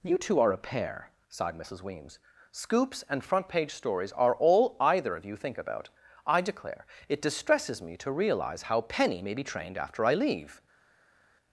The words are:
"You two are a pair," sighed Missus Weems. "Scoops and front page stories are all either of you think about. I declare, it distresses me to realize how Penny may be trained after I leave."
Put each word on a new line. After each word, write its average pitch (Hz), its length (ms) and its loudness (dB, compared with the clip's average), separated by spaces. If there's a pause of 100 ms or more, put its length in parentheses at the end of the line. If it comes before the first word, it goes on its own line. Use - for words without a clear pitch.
"You 339 140 2
two 196 220 2
are 113 120 6
a 92 60 -2
pair," - 540 -6 (180)
sighed 85 280 -4
Missus 87 260 -12
Weems. 85 380 -12 (320)
"Scoops - 560 0
and 139 160 -2
front 190 240 0
page 156 260 -2
stories 98 380 -2
are 120 240 4
all 196 420 6
either 139 380 4
of 95 80 -12
you 101 100 -6
think 120 240 -6
about. 55 300 -6 (360)
I 170 160 4
declare, - 460 -8 (220)
it 143 120 0
distresses 151 640 0
me 85 140 -10
to 135 160 -6
realize 110 580 -2
how 113 120 2
Penny 139 380 0
may 101 140 -4
be 139 80 -6
trained 90 340 -8
after - 280 -4
I 127 100 6
leave." 151 460 -2 (920)